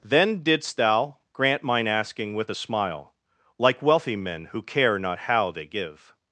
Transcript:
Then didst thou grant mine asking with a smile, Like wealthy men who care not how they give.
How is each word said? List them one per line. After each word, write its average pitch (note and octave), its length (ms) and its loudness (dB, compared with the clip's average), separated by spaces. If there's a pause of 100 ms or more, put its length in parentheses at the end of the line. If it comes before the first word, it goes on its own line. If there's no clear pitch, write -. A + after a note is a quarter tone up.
Then F3 400 2
didst D#3 340 0
thou A#2 400 2 (160)
grant C3+ 300 0
mine A#2+ 240 0
asking G#2+ 480 -4
with G#2+ 160 -4
a G#2 60 -6
smile, F#2 600 -4 (440)
Like B2+ 240 4
wealthy C#3+ 340 2
men F2 360 -8
who A2+ 100 -6
care A#2 380 0
not F2+ 200 -4
how G#2+ 320 0
they D#2+ 140 -12
give. D#2+ 480 -10 (180)